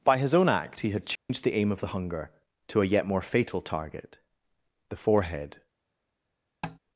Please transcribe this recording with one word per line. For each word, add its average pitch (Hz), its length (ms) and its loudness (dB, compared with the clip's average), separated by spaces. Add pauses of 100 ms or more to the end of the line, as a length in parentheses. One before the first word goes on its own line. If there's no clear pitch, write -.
By 131 140 6
his 135 160 2
own 175 160 6
act 87 320 -2
he 107 100 0
had 101 140 -4
changed - 380 -6
the - 100 0
aim 104 180 2
of 95 80 -4
the 101 80 -4
hunger 87 460 -6 (360)
to 107 140 2
a 98 40 4
yet 95 200 2
more 95 160 0
fatal 110 400 -2
target - 560 -10 (720)
the 104 60 -10
forehead. 85 680 0 (1300)